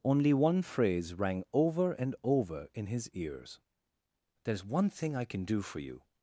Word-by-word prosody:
Only 145 +2 +5
one 160 +6 +5
phrase 90 - 0
rang 95 0 -2
over 165 +6 +4
and 130 -1 -3
over 100 - +1
in 110 -3 -7
his 120 +2 -4
ears, 80 -8 -8 0.9
"There's 105 -5 -3
one 185 - +2
thing 160 -7 -4
I 125 - -2
can 95 -5 -6
do 110 0 0
for 85 - -8
you!" 65 -2 -12
115 Hz, 175 wpm, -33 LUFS, 95-145 Hz, 0.9 s, Only